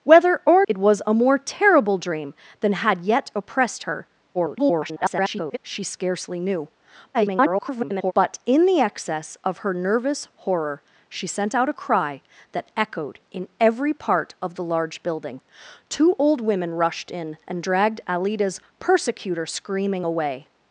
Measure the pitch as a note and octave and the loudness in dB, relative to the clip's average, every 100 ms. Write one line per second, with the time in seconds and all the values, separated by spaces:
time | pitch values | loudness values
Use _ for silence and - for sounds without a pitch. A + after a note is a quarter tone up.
0 | B3+ E4 F4 F4+ - F4+ G4 F#3+ G3+ G3+ | 10 8 8 2 4 6 4 2 4 2
1 | - A3 B3 C4+ - - G4+ E4 G#3 F#3+ | 2 2 4 2 -2 2 4 6 4 -2
2 | F3+ D#3 C#3+ - - _ G#3 F3 G#3+ F#3 | -4 -6 -8 -14 -20 _ -2 0 0 0
3 | F3+ A#3+ - G#3 - - A#3+ - - D3+ | 0 0 -2 -10 -6 -2 -2 -4 -10 -10
4 | - _ _ F3+ D#3+ - C#4+ E3 D3 D#3 | -12 _ _ -4 -4 0 0 0 -2 -4
5 | - F3+ G3 G3+ D#3 - - - F3+ - | -4 -2 -2 -4 -8 -8 -12 -10 -10 -6
6 | F3+ F3+ - F3+ F#3 F#3 D3 _ _ - | -4 -4 -6 -6 -4 -4 -6 _ _ -20
7 | - B3 G3+ F#3+ D4 - - B3 F3+ G3 | -6 -2 0 2 2 0 -4 -8 -6 -2
8 | F#3 G3 F#3 - - C#4 F4+ F4+ G#3+ - | 0 2 0 -2 0 4 4 4 0 -4
9 | - D#3 D3+ - F#3+ F3+ G3+ F3+ F#3 A#3 | -8 -8 -8 -6 -6 -4 -4 -2 0 0
10 | B3+ D4 - _ - F3+ D3+ C#3+ _ _ | -2 -6 -8 _ -4 -2 -2 -8 _ _
11 | _ - F#3+ - G3+ A#3+ C4 D4 - G#3+ | _ -12 -8 -4 -2 0 -2 -4 -2 0
12 | D3 C#3 _ - _ - - - G#3+ - | 0 -8 _ -20 _ -10 -8 -4 -4 -4
13 | D3 - _ F#3 F#3 _ A3+ A#3 D4 D4 | -8 -12 _ -12 -12 _ 2 2 -4 -4
14 | - F3+ - - F3+ F3 E3+ E3 D#3+ - | 0 0 -2 -8 -8 -6 -4 -2 -2 -6
15 | F3+ D#3+ D3+ C4 _ - - - _ - | -6 -6 -8 -14 _ -20 -20 -20 _ 2
16 | D#4+ - D4 D4 A3 G3 E3+ E3 E3+ - | 4 4 2 2 0 0 -2 0 0 -2
17 | - F3 D#3+ D#3 - F3 E3 F#3 G#3+ A3 | -10 -8 -8 -10 -8 -6 0 2 2 0
18 | - F3 G3 G#3+ G3 F3 _ _ - F#4 | -6 -2 -2 -2 -2 -4 _ _ 2 2
19 | - - G3+ E3 D#3+ - - G3 G3 F#3+ | 0 -6 -6 -6 -6 -10 -6 -4 -2 -2
20 | F3 E3 D3+ B2+ D3 _ _ | -2 -2 -2 -4 -12 _ _